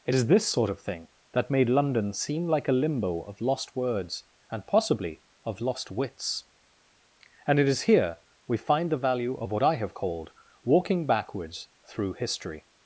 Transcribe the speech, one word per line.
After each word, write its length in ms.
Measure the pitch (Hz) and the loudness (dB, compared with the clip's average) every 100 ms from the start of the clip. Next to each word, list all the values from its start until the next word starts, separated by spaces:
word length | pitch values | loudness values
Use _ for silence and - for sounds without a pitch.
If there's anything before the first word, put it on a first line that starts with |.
It 100 | - | 0
is 140 | 131 117 | 0 4
this 180 | 196 - | 4 4
sort 240 | - 107 | 0 0
of 100 | 90 | -2
thing 280 | - 87 82 _ _ | -6 -8 -12 _ _
that 160 | 120 120 | -4 0
made 180 | 135 120 | 2 4
London 460 | 131 143 120 101 | 4 2 0 0
seem 340 | 101 - 151 175 | -4 -4 -4 -2
like 200 | 147 - | -2 0
a 40 | |
limbo 500 | 127 156 139 95 85 | 0 0 0 -2 -4
of 200 | 101 104 | -6 -6
lost 340 | 120 135 - 131 | -2 -2 -4 -4
words, 480 | 127 110 90 - _ _ _ | -2 -2 -4 -10 _ _ _
and 160 | 117 - | -12 0
possibly 560 | 208 - 107 87 78 _ _ | 0 2 0 0 -8 _ _
of 180 | 117 98 | -10 -4
lost 300 | 120 123 - | -4 -4 -6
wits. 540 | 98 135 - - - - _ _ _ _ _ _ _ - _ - | -6 -6 -6 -8 -8 -12 _ _ _ _ _ _ _ -20 _ 2
And 140 | 143 | 4
it 80 | 139 | 4
is 140 | 135 | 2
here 360 | - 202 90 82 _ _ - | 4 4 4 -6 _ _ -4
we 100 | 117 | -4
find 320 | - 147 175 | 0 0 0
the 80 | 147 | 0
value 380 | 131 127 120 131 | 0 0 -2 -4
of 160 | 107 | -4
what 100 | 104 | 2
I 140 | 139 160 | 2 2
have 180 | 101 | -4
called 380 | - 95 82 80 _ _ _ | -4 -4 -4 -8 _ _ _
walking 440 | 120 165 180 185 143 | 4 4 4 -2 2
backwards 600 | 113 - 101 82 87 - _ - | 0 0 -8 -8 -10 -18 _ -12
through 260 | - 98 | -4 -4
history. 540 | - 120 - 92 78 _ _ | -2 -6 -6 -8 -12 _ _